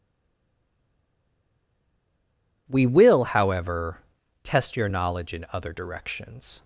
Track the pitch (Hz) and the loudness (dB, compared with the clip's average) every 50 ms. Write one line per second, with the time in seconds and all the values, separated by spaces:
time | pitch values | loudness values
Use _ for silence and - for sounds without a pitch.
0 | _ _ _ _ _ _ _ _ _ _ _ _ _ _ _ _ _ _ _ _ | _ _ _ _ _ _ _ _ _ _ _ _ _ _ _ _ _ _ _ _
1 | _ _ _ _ _ _ _ _ _ _ _ _ _ _ _ _ _ _ _ _ | _ _ _ _ _ _ _ _ _ _ _ _ _ _ _ _ _ _ _ _
2 | _ _ _ _ _ _ _ _ _ _ _ _ _ - 131 135 131 120 127 165 | _ _ _ _ _ _ _ _ _ _ _ _ _ -2 0 2 2 4 6 8
3 | 226 247 202 135 117 - - 110 101 98 92 90 85 90 85 85 85 82 80 - | 8 8 8 6 2 0 2 2 2 2 0 -2 -4 -4 -4 -4 -6 -6 -10 -12
4 | _ _ _ _ _ _ _ _ _ - - 135 - - - 127 110 101 95 90 | _ _ _ _ _ _ _ _ _ -2 0 0 0 0 -4 -2 -4 -2 -2 -2
5 | 90 87 87 90 85 - - 82 85 - - 92 87 85 82 - 90 87 85 - | -2 -2 -2 -4 -8 -8 -10 -12 -10 -10 -10 -8 -8 -10 -10 -10 -12 -10 -12 -12
6 | - - - - - - 117 123 - - - - _ | -10 -12 -12 -12 -14 -16 -14 -12 -10 -10 -10 -10 _